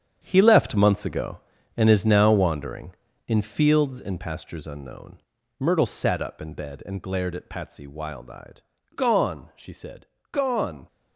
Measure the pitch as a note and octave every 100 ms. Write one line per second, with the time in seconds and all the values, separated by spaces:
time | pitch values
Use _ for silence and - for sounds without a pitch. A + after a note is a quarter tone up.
0 | _ _ - F#3 A3 G#3 - G#2 G#2 G2
1 | F2+ C#2+ G#1 - _ _ _ - A2 G#2
2 | A2 G#2 G#2+ G#2+ F2+ D2+ C#2 G#1 C#2+ -
3 | _ _ - A2 - - D3+ D3+ C#3+ B2+
4 | - F2+ - D#2 - E2 D2+ D2 C2+ G1+
5 | G1+ - _ _ _ _ C#3+ E3+ A#2+ -
6 | A#2 F2+ - - D#2 D2+ D2 C#2+ - G2
7 | F#2+ F#2+ F#2 E2+ _ F2+ D#2+ - C#2+ D2
8 | D#2 C2 B1 G1+ G1+ G1+ _ _ _ -
9 | B3 G#3 A2+ D#2 D#2+ _ - F2 E2 -
10 | _ _ _ C#4+ C4+ A#3+ G#2+ D2+ - _
11 | _